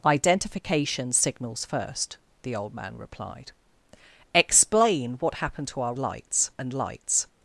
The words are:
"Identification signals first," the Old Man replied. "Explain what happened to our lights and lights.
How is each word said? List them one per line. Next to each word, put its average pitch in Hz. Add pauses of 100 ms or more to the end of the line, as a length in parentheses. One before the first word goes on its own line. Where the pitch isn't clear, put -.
"Identification 147
signals 120
first," - (260)
the 123
Old 104
Man 113
replied. 107 (840)
"Explain 175
what 160
happened 147
to -
our 120
lights 117
and 127
lights. - (160)